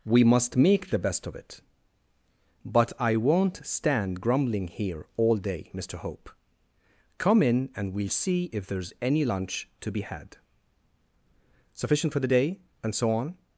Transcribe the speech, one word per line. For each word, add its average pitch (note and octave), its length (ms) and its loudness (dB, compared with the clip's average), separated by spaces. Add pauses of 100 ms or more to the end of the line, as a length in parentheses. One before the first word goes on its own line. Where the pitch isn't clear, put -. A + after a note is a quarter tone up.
We A#2+ 200 6
must B2 340 4
make F#3 320 4
the G#2 100 0
best F#2+ 280 -4
of F2 80 -8
it. - 260 -18 (1040)
But A2+ 320 2
I A2+ 200 0
won't F3 460 0
stand G2+ 560 -2
grumbling A2+ 480 0
here F2 380 -6 (100)
all A2+ 220 2
day, F#2+ 360 -6
Mister F#2 240 -8
Hope. - 340 -12 (880)
Come G#3 240 4
in B2+ 320 2
and G2 180 -4
we'll G2 160 -4
see F3 420 -2
if G2+ 140 -4
there's F#2 340 -6
any C#3+ 240 0
lunch F#2+ 460 -4 (120)
to A2 100 -6
be G#2 100 -4
had. - 360 -12 (1400)
'Sufficient D3 400 0
for C#3+ 60 -2
the C3 80 -2
day,' C3 340 2 (220)
and A2 140 -4
so A2+ 160 2
on?" B2 280 -4 (200)